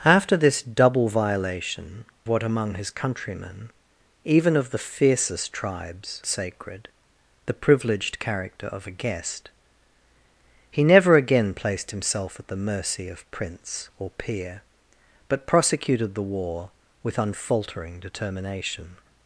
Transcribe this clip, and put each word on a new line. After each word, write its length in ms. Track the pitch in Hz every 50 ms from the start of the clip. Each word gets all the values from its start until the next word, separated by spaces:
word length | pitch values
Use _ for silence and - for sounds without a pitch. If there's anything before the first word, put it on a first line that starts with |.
| -
After 300 | 156 175 196 196 - 196
this 280 | 170 151 143 131 - -
double 460 | 123 110 - 127 127 123 131 117 110
violation 960 | 104 113 107 104 101 98 95 92 92 90 85 - - - 85 82 92 107 113 _ _ _ _ 113
what 140 | 117 110
among 320 | 113 113 113 113 107 107 95
his 140 | 90 101 -
countrymen, 800 | - - - 131 120 - - - 95 92 95 90 92 98 110 117 _ _ _ _ _ _ _ _ _ _ _
even 320 | - 151 165 160 175 160
of 140 | 147 131 123
the 80 | - -
fiercest 760 | - - - - 147 135 131 123 - - 92 - - -
tribes, 720 | - - - 101 92 87 85 85 87 95 107 - - - -
sacred, 640 | - - - 95 90 - _ - - 92 98 _ - _ _ _ _ _ _ _ _ _ _ _
the 80 | - -
privileged 680 | _ - - 147 127 - 117 107 98 - - - -
character 460 | - 117 107 95 92 98 _ - -
of 200 | - - 98 -
a 60 | 95
guest, 580 | 92 90 - 120 95 85 - - - - _ - _ _ _ _ _ _ _ _ _ _ _ _ _ _ _ _ _ _ _ _ _ _ _ _
he 140 | - 147 147
never 320 | 156 180 196 180 180 165
again 380 | 151 131 120 131 123 107 98 92
placed 380 | - - 107 98 92 - -
himself 460 | 107 101 - - - 107 95 92 -
at 100 | - -
the 80 | - 95
mercy 520 | 95 98 107 104 98 87 - - - 92
of 220 | 90 87 - - _
prince 560 | - - 107 85 87 - _ - - - - - _
or 120 | _ 98 92
peer, 500 | _ - - - 117 98 90 90 90 104 _ _ _ _ _ _ _ _ _ _ _ _ _ _
but 180 | 139 135 -
prosecuted 680 | - - 170 156 - - 147 - - 131 113 113 101 98
the 80 | 107
war 480 | 101 98 98 95 90 85 85 85 87 - _ _ _ _ _ _
with 160 | - 117 -
unfaltering 800 | - 110 104 98 - - - 127 110 104 - - 95 82 85 87
determination. 1000 | 87 90 98 - - 107 101 95 95 95 98 98 95 - - - - 87 87 90 - _ _ _ _ _